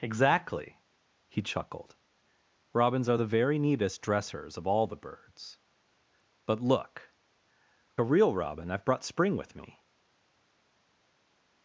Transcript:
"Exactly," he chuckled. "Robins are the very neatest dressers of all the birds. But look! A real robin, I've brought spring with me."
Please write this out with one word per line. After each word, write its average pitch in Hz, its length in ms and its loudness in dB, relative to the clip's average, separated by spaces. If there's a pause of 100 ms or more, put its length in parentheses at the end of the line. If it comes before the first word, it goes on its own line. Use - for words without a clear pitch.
"Exactly," 120 800 0 (480)
he - 120 -2
chuckled. - 540 -8 (760)
"Robins 120 340 2
are 120 100 4
the 117 100 2
very 120 320 2
neatest 143 420 0
dressers 78 560 -2
of 85 100 -8
all 107 200 2
the 82 100 -10
birds. - 640 -18 (880)
But 110 120 0
look! - 520 -2 (880)
A 123 40 0
real 156 300 4
robin, 82 380 -4
I've 95 140 -6
brought 127 180 0
spring 180 320 0
with - 200 -8
me." - 280 -18 (1800)